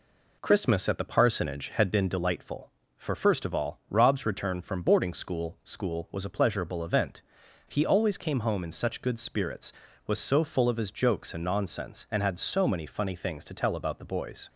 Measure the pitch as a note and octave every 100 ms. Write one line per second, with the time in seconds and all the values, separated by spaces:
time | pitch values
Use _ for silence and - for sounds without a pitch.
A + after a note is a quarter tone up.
0 | _ _ _ _ - G3+ - G2 - F#2+
1 | - - A#2+ - D2+ C#2 - - G2+ G2+
2 | F#2+ F2+ F2+ F2+ - - - _ _ _
3 | - F#2+ G3+ F3 F#2+ D#2 D2 - _ G#2+
4 | B2 C#3+ - G2 G2 F2+ - F#2 F#2 G3
5 | F2+ F2+ - E2+ E2 - - - F#2 E2
6 | E2 G2 E2+ - B2+ G2+ F2+ F2 E2 B2+
7 | E2+ - _ _ - - _ C#3+ D3 F#3+
8 | A3 G3 - C3+ A2 G2+ E2+ - A#2 -
9 | B2+ A#2 - A2 E2+ - - - - _
10 | - G#2 - C#3+ D#3 - A#2+ A#2 G#2 -
11 | B2+ G2 - E2+ F2 G2+ F#2+ - B1+ -
12 | - G#2+ G2+ F2 - F#3+ F3 F2+ D#2 -
13 | G2 F2+ F#2+ D2+ - G2+ A#2 E2+ D#2 D2+
14 | D2+ F#2 A#1 - -